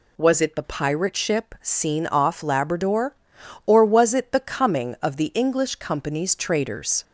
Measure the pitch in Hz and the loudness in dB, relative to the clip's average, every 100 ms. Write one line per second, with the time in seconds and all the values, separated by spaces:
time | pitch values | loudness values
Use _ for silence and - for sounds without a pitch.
0 | _ - 160 160 156 - 139 - 143 147 | _ 2 2 4 0 -2 -10 -4 -2 0
1 | 190 - - 214 - - - - 160 151 | -2 -4 -2 -2 -2 -14 -8 -4 -2 -2
2 | 170 147 143 175 151 135 147 170 190 214 | 0 0 0 -2 -2 -2 -2 -2 0 0
3 | 262 _ _ - - - - 220 220 220 | -2 _ _ -20 -20 -10 4 6 8 6
4 | 233 254 - 269 - - 262 147 123 - | 4 2 0 -4 -4 -2 0 0 -4 -4
5 | 156 139 156 214 262 262 262 - - 151 | -4 -2 -2 0 0 0 -4 -6 -6 -4
6 | 147 151 185 - - 160 127 87 76 - | -4 -4 -4 -4 -2 -2 -2 -6 -6 -6
7 | - | -6